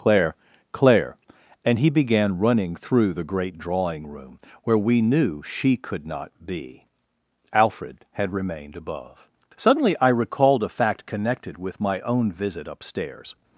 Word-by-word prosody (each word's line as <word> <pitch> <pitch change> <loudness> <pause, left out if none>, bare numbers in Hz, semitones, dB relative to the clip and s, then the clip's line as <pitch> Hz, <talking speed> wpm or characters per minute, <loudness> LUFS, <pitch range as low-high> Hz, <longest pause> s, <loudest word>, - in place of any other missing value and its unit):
"Claire! 100 -7 +4 0.4
Claire!" - - +5 0.5
And 120 0 +3
he 155 +8 +4
began 110 - +2
running 105 -6 +2
through 110 -2 +1
the 85 - -6
great 90 0 -5
drawing 85 -3 -4
room 70 -3 -16 0.2
where 115 - +3
we 115 +3 +3
knew 115 - +1
she 130 - 0
could - - -9
not - - -9
be. 65 0 -10 0.7
Alfred - - +1
had 100 -2 -3
remained 85 -7 -6
above. - - -12 0.3
Suddenly 260 - +4
I 130 - +5
recalled 130 +2 +3
a - - -2
fact - - -1
connected 115 +4 -4
with 95 +1 -9
my 95 -2 -1
own 120 -1 0
visit 100 +1 -6
upstairs. - - -10
100 Hz, 145 wpm, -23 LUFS, 90-120 Hz, 0.7 s, Claire